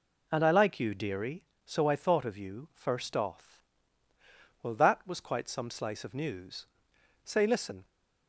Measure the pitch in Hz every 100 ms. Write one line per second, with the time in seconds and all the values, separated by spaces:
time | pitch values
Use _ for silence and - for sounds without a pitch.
0 | _ _ _ 156 160 180 208 - 113 98
1 | 104 98 117 175 _ _ - - 147 147
2 | - 165 127 101 95 104 151 _ - 123
3 | - 135 101 - - - _ _ _ _
4 | _ _ - - - _ 120 110 160 -
5 | - 175 - 123 - - 120 - 113 104
6 | 113 127 156 92 92 - - _ _ _
7 | _ _ - 214 208 233 - 95 - _
8 | _ _